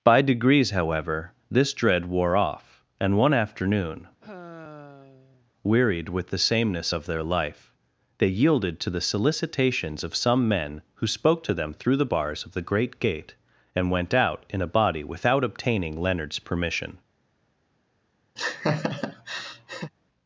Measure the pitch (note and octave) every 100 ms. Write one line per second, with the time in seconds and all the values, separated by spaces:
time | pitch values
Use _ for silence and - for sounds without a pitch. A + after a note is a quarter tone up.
0 | - A#2+ C3+ A#2+ B2 C#3+ A#2+ G2 E2 D#2+
1 | D#2+ D#2 F2 _ _ A2 C3+ - A2+ F2+
2 | F2 F2+ F2 F#2+ E2 - - _ _ _
3 | F#2+ G2+ C3+ C3+ G#2+ - F#2+ G#2 E2+ E2
4 | - _ - F#3 F3 E3 D#3 D3+ C#3+ C#3
5 | C3+ C3 C3 C3 _ _ G2+ A2+ B2 E2+
6 | E2 F2+ F2 F#2+ - A2+ A2+ F2 - E2+
7 | D#2 E2 D#2+ F2 D2+ - _ _ _ _
8 | _ _ G2 F#2+ D#3 C#3 F#2 D#2 - F2
9 | - G2+ B2 D#3 - - C3 A#2 D#2+ D2+
10 | E2+ - B2 B2 A#2 F#2+ D2 D2+ _ _
11 | A2 - D#3 E3 - E2+ D#2 D#2 B2 C#3
12 | C3+ E2 D2 D2 - F#2+ E2+ G2+ B2 -
13 | A2+ D#2 - - _ _ _ - F2+ F2+
14 | F2+ B2+ G2+ D2+ - G2 E2+ A2 G#2 D#2+
15 | D2 D#2+ A#2+ C#3 B2+ - B2+ A2 E2 D#2
16 | F2+ F2 D2 - - F2 E2+ - E2 -
17 | _ _ _ _ _ _ _ _ _ _
18 | _ _ _ - - - D#3 D3+ - -
19 | - - - - - - - - D#3 _
20 | _ _